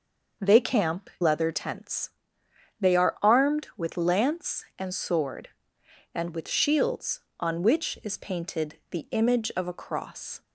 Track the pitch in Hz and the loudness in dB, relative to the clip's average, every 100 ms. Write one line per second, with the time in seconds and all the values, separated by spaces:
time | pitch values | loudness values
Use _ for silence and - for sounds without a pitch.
0 | _ _ _ _ 185 226 254 247 165 175 | _ _ _ _ 6 6 6 0 0 -4
1 | - _ 165 156 165 165 156 - - - | -10 _ 0 2 0 -2 -8 -8 -10 -10
2 | - _ _ _ _ _ _ _ 190 180 | -10 _ _ _ _ _ _ _ 4 4
3 | 180 - 208 247 285 302 - - 170 - | 2 4 4 6 4 0 -6 -6 -4 0
4 | 170 185 254 330 - - - _ 190 - | 2 2 2 -2 -8 -12 -14 _ -8 -8
5 | - 170 139 120 - _ _ _ _ - | -2 -2 -2 -6 -14 _ _ _ _ -20
6 | _ 170 175 160 - - - 302 147 - | _ -6 -4 -6 -6 -2 0 2 0 -2
7 | - - _ - 170 165 185 320 - - | -8 -10 _ -4 -4 2 2 2 -2 -8
8 | 202 - - 180 170 165 151 - _ 165 | -10 -10 -6 -6 -6 -4 -6 -8 _ -8
9 | - 220 226 240 220 - 180 - - 156 | -4 0 2 2 0 -4 -4 -8 -6 -6
10 | - - - - _ | -6 -14 -14 -16 _